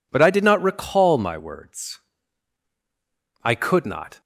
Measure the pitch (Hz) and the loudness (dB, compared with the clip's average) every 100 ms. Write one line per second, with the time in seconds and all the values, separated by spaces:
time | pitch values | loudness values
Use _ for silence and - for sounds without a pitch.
0 | _ 131 165 196 208 208 190 190 - 196 | _ 2 4 4 2 2 0 -4 -4 2
1 | 185 143 92 80 80 71 - - - - | 4 2 -2 -6 -12 -16 -18 -18 -16 -18
2 | _ _ _ _ _ _ _ _ _ _ | _ _ _ _ _ _ _ _ _ _
3 | _ _ _ _ 117 120 - 180 107 80 | _ _ _ _ -4 -2 0 -2 -2 -12
4 | 78 - | -14 -20